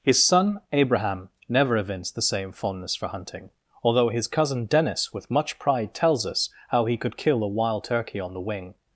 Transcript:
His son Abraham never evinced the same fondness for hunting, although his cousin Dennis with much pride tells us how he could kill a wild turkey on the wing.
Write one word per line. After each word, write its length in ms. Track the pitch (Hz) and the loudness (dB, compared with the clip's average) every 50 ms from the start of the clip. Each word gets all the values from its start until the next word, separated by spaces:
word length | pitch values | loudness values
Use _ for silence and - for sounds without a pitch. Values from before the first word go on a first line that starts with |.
| _ | _
His 220 | 139 127 - - | 4 4 4 4
son 360 | - 180 180 190 208 208 202 _ _ - | 4 4 4 4 2 -2 -4 _ _ 2
Abraham 560 | 143 139 123 123 101 107 101 98 92 92 - _ _ _ | 2 4 4 2 0 2 -2 -4 -4 -8 -14 _ _ _
never 300 | - 117 131 143 131 117 | 0 2 2 4 4 2
evinced 380 | 110 98 98 98 92 87 - - | 0 0 -2 -6 -6 -6 -8 -6
the 80 | - - | -4 -2
same 300 | - - 98 95 95 92 | -2 -2 -2 -6 -8 -10
fondness 420 | - - 101 95 92 90 87 - | -6 -6 -6 -4 -6 -6 -8 -6
for 140 | - 110 - | -6 -6 -6
hunting, 420 | - 95 90 - - - - - _ _ _ _ _ _ - | -6 -8 -10 -10 -14 -14 -16 -18 _ _ _ _ _ _ 0
although 260 | 117 117 123 120 117 | 2 4 4 4 4
his 160 | 107 120 113 | 2 -2 -4
cousin 400 | - - 156 156 139 135 123 117 | -2 0 0 0 0 0 -4 -2
Dennis 480 | 104 - 156 165 120 - - - - - | 2 2 2 2 2 -2 -4 -6 -6 -8
with 160 | 101 - _ | -12 -6 _
much 300 | 120 135 - - - _ | 0 0 0 -2 -10 _
pride 340 | - 147 135 123 110 101 _ | 0 0 0 0 -2 -6 _
tells 320 | - - 165 156 117 107 | 2 2 2 2 2 0
us 240 | 92 - - - - _ - - _ | -4 -4 -4 -4 -6 _ -20 -6 _
how 160 | - 120 117 | 0 2 2
he 120 | 113 120 | 2 0
could 200 | 110 - 120 - | -2 -2 -6 -6
kill 260 | - - 160 139 117 107 | 0 2 2 2 2 0
a 100 | 101 98 | 0 0
wild 300 | 110 113 117 110 104 - | 0 0 0 -2 -4 -4
turkey 360 | - 123 117 113 - - 101 | -2 -2 -2 -2 -4 -6 -6
on 140 | 92 90 92 | -6 -6 -6
the 80 | 92 | -6
wing. 320 | 90 104 107 98 90 92 98 _ _ _ _ | -6 -6 -6 -6 -8 -12 -16 _ _ _ _